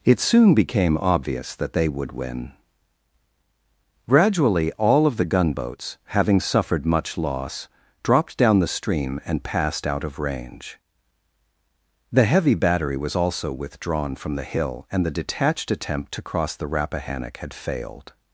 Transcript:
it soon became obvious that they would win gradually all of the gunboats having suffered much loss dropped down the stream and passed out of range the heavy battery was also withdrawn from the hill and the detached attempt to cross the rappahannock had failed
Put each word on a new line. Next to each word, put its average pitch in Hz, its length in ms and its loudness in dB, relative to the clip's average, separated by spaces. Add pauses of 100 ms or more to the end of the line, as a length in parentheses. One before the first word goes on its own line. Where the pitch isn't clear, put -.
it 127 160 6
soon 220 360 6
became 90 420 4
obvious 65 580 -2
that - 200 -6
they 82 160 2
would 67 240 -6
win 64 400 -8 (1500)
gradually 131 680 4
all 127 320 2
of 123 120 0
the 85 120 0
gunboats 65 760 -2
having 98 340 2
suffered 90 460 0
much 82 320 0
loss 69 500 -6 (340)
dropped - 360 0
down 110 220 6
the 85 140 0
stream 71 520 -4
and 78 180 -2
passed 78 420 -2
out 71 200 -2
of 69 120 -8
range 64 600 -8 (1300)
the 123 120 6
heavy 147 300 4
battery 82 440 0
was 71 180 -4
also 87 360 -2
withdrawn 71 640 -4
from 73 200 -6
the 69 80 -6
hill 65 460 -4
and 92 160 0
the 80 60 -2
detached 135 580 -4
attempt 78 440 -4
to - 100 -10
cross 80 320 -4
the 78 120 -8
rappahannock 71 680 -6
had 73 160 -10
failed 58 600 -8 (200)